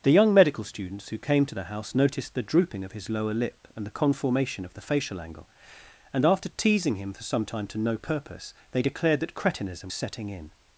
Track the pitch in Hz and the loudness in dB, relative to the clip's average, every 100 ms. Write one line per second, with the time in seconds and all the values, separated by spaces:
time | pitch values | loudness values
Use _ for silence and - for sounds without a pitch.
0 | 139 170 220 196 160 - 104 - 92 98 | 6 6 8 8 8 4 -10 -8 -8 -8
1 | - 110 - 143 139 107 87 104 110 131 | -8 -8 2 4 4 0 -6 -8 -2 2
2 | 139 - - - 110 160 180 98 95 107 | 2 0 -6 -8 2 2 2 -6 -8 -10
3 | 95 110 107 110 120 - - - 107 - | -6 -4 -2 -2 -4 -6 -18 -10 -10 0
4 | 143 139 131 127 135 - 90 - - 147 | 0 2 0 0 -2 -4 -10 -12 -2 -2
5 | - 92 82 80 - _ - - - - | -2 -8 -10 -14 -18 _ -20 -20 -20 -20
6 | - 139 147 190 - - 214 214 165 98 | -6 2 4 2 -2 0 2 2 2 -2
7 | 98 - - 123 107 110 101 110 110 110 | -6 -8 -4 -2 -2 -4 -6 -2 -2 -2
8 | - 151 - 87 - - _ 127 120 - | -4 -6 -6 -16 -16 -20 _ -2 -2 0
9 | 165 147 160 - 190 - 98 87 95 - | 2 2 -2 -2 -4 -2 -6 -8 -10 -6
10 | 113 - 104 95 78 _ _ | -6 -6 -8 -8 -12 _ _